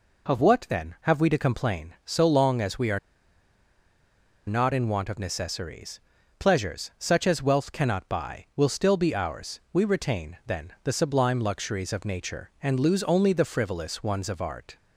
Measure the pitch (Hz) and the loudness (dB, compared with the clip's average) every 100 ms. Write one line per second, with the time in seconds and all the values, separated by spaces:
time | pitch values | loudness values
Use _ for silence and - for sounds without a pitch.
0 | _ _ - 123 160 247 - 95 80 - | _ _ -4 4 6 4 2 -6 -6 -4
1 | - 151 160 151 135 117 127 85 80 - | 0 2 2 2 0 0 -2 -2 -8 -18
2 | - - 165 143 135 123 101 - 117 101 | -6 2 4 6 4 2 -2 -2 -2 -2
3 | _ _ _ _ _ _ _ _ _ _ | _ _ _ _ _ _ _ _ _ _
4 | _ _ _ _ - 113 127 135 117 101 | _ _ _ _ -4 0 2 2 2 0
5 | 95 98 92 - 87 - 85 - - - | -2 -6 -6 -4 -6 -6 -8 -10 -16 -18
6 | _ _ _ _ 196 165 95 - - _ | _ _ _ _ 2 2 0 -8 -14 _
7 | - 170 190 160 135 139 - - 135 95 | 0 2 2 0 2 2 0 -2 0 -2
8 | _ 90 71 - - - 143 - 196 196 | _ -6 -6 -12 -10 0 0 2 2 2
9 | 175 104 87 67 - - _ 170 208 196 | 2 0 -2 -4 -12 -14 _ 0 2 0
10 | - 101 78 85 - 87 69 - - - | 0 -4 -4 -14 -6 -6 -6 -8 -6 0
11 | 156 135 123 127 107 95 - 101 90 107 | 0 2 2 2 -2 -2 -4 -4 -4 -4
12 | 107 92 - - - _ 139 131 151 190 | -4 -6 -6 -10 -14 _ -2 2 2 2
13 | - 180 196 170 151 - 98 87 80 - | 2 4 4 2 0 0 -2 -4 -6 -6
14 | 110 98 95 90 85 62 - - _ | -4 -2 -4 -4 -6 -8 -16 -20 _